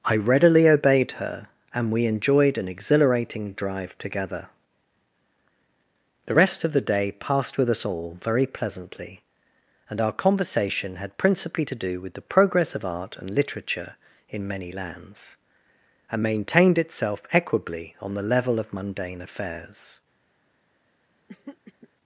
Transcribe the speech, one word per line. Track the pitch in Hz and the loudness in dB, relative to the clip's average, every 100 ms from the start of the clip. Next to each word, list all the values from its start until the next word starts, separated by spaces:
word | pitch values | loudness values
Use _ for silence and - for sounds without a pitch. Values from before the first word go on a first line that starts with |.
I | - | 2
readily | 110 104 135 170 165 160 | 0 4 6 6 8 6
obeyed | 151 143 135 127 | 6 4 4 2
her, | - 101 95 107 _ _ | -4 -8 -8 -12 _ _
and | 120 117 | -4 0
we | 113 117 | 0 0
enjoyed | 110 - 143 143 117 | 0 4 4 4 2
an | 92 | -6
exhilarating | 90 - 151 139 123 113 110 104 | -8 2 4 6 2 -2 -6 -8
drive | 98 98 95 92 - | -6 -4 -4 -8 -10
together. | 101 98 95 87 - _ _ _ _ _ _ _ _ _ _ _ _ _ _ _ _ _ | -8 -6 -4 -6 -12 _ _ _ _ _ _ _ _ _ _ _ _ _ _ _ _ _
The | - | 2
rest | 113 185 - | 4 4 2
of | 165 | 0
the | 147 | 0
day | 110 101 101 - | 0 0 0 -6
passed | - 139 131 - | -2 -2 0 -2
with | 120 | 0
us | 113 | 0
all | 107 85 85 90 | -2 -4 -6 -6
very | 117 113 131 | -2 0 0
pleasantly | - 110 92 90 - 90 95 _ _ _ _ _ _ _ | -2 -6 -6 -14 -14 -14 -16 _ _ _ _ _ _ _
and | 107 | -2
our | 110 | -2
conversation | - 190 196 185 120 101 - 95 92 | 2 2 2 0 0 0 -2 -6 -8
had | 98 - | -10 0
principally | 196 190 175 - | 2 2 -2 -4
to | 151 | -4
do | 120 92 90 | -4 -4 -4
with | 95 | -6
the | - | -12
progress | _ - 196 185 165 | _ 4 6 4 0
of | 113 | -4
art | 95 87 92 - | -6 -6 -8 -10
and | 95 | -2
literature | 110 143 104 - - 87 - _ _ _ | 0 0 -4 -6 -6 -8 -16 _ _ _
in | 104 | -8
many | 98 98 90 | -6 -8 -8
lands, | 95 92 85 87 101 - - _ _ _ _ _ _ _ | -8 -10 -12 -16 -18 -20 -20 _ _ _ _ _ _ _
and | 113 | -2
maintained | 110 110 101 165 185 170 | -2 -2 2 4 6 4
itself | 160 - 107 104 - | 0 -4 -4 -4 0
equably | 175 175 110 87 82 82 _ | 0 2 -2 -2 -10 -12 _
on | 104 | -6
the | 101 | -4
level | 104 127 120 113 | 2 2 2 -2
of | 104 | -2
mundane | 98 98 98 90 90 | -8 -8 -6 -8 -8
affairs. | 90 - 95 82 87 - - - _ _ _ _ _ _ _ _ _ _ _ _ _ - - - - _ - _ | -12 -10 -8 -10 -14 -18 -18 -20 _ _ _ _ _ _ _ _ _ _ _ _ _ -20 -20 -20 -20 _ -20 _